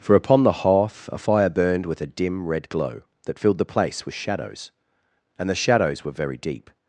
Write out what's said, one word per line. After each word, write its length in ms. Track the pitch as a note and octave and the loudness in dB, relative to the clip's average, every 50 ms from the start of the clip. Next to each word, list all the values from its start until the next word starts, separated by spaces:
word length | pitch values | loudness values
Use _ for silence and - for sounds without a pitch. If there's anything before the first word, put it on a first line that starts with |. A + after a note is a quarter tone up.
For 140 | - - G#2 | 4 6 4
upon 260 | F#2+ - - C3+ C3+ | 4 6 6 4 6
the 220 | C3 A2 E2+ - - | 6 2 2 2 2
hearth 440 | F#2+ F#2+ F#2+ G#2 A2 - - - - - | 4 4 4 2 0 -4 -14 -12 -12 -12
a 60 | - | -6
fire 320 | - - G#2+ G#2 G2+ F#2 | -2 0 2 2 2 2
burned 340 | D#2 F#2 F2+ F2+ F2+ F2+ F2 | 2 2 2 2 0 0 -2
with 160 | E2+ D#2+ - | -4 -6 -6
a 60 | D#2 | -6
dim, 400 | C#2 - - F2+ F2+ F2+ F#2+ F2+ | -10 -4 -4 -4 -4 -4 -6 -4
red 240 | E2 D#2+ D#2+ D2+ _ | -4 -4 -4 -6 _
glow 320 | - D#2+ D2 C2 A#1 G#1 _ _ _ _ _ | -4 -4 -4 -4 -6 -12 _ _ _ _ _
that 120 | - - - | -10 -8 0
filled 200 | - G#2 G2 E2+ | 2 2 2 2
the 80 | G2 | -2
place 400 | - - A#2 F#2+ C#2+ - - - | -2 0 -2 -2 -2 -4 -8 -12
with 80 | - - | -12 -12
shadows, 580 | - - - G2+ - A2 G2+ G2+ - - - _ _ _ _ _ _ _ _ _ _ _ _ _ - | -10 -6 -6 -6 -6 -8 -12 -12 -16 -18 -20 _ _ _ _ _ _ _ _ _ _ _ _ _ -8
and 120 | F#2 F#2+ | -4 -4
the 40 | F#2 | -2
shadows 520 | - - C3 A#2+ A2+ F#2 D2+ C#2+ - - | -2 2 2 4 4 4 0 -2 -4 -8
were 40 | D2+ | -10
very 280 | C2+ D#2 D2+ C#2 C2 B1 | -6 -4 -6 -6 -6 -6
deep. 320 | - E2 C#2 G#1+ _ - _ _ _ | -8 -8 -8 -8 _ -20 _ _ _